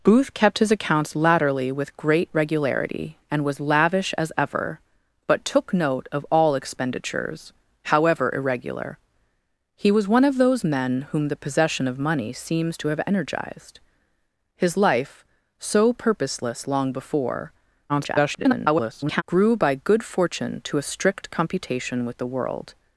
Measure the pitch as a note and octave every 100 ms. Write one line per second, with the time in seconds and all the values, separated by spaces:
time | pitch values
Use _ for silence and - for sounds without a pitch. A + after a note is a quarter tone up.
0 | - A#3 C#4 - G#3 - G#3+ A3 - D#3
1 | D3+ D3+ D#3+ E3+ C#3+ C3+ C3 C#3 C#3 -
2 | D3+ D#3+ - D#3 D#3 D#3 C#3 - - -
3 | D#3 - _ D3+ C#3+ C#3 C#3+ D3 E3+ F#3+
4 | F#3+ - D#3+ - C#3+ - - D#3+ _ _
5 | _ _ - D3+ - C#4 - F#3 D3 C3
6 | - D3 - D#3+ D#3+ C3+ - - B2+ B2
7 | - - - - - _ _ _ - D3+
8 | E3 D#3+ B2+ - C3+ B2 - - - -
9 | _ _ _ _ _ _ _ _ G3+ G#3
10 | G3 A#3+ C#4 C4 B3+ B3+ E3 C#3 C3 B2+
11 | C#3+ D#3 D3 D3 D3 C#3 D#3+ - C3 B2+
12 | D3 D#3+ A2 B2+ - E3 E3 D#3+ D3+ D#3
13 | - G3+ D3 - - - - - _ _
14 | _ _ _ _ _ _ F3+ F#3 G3+ B2
15 | C#3 - _ _ _ _ - G#3 A3+ A#3+
16 | A3+ G#3 C3+ - A#2+ A#2 - C#3 C3+ B2+
17 | - D3+ B2 - - _ _ _ _ C#3+
18 | D3 - D3 - C#4 B3 D#3 D#3+ F#3+ -
19 | D3 - - F3+ G#3+ A#3 D3 C#3 - A3+
20 | - - E3+ - A#2+ - - D3 - -
21 | F#3 - - - E3 F#3 - B2+ - B2
22 | A#2+ - B2 C3 - - - - _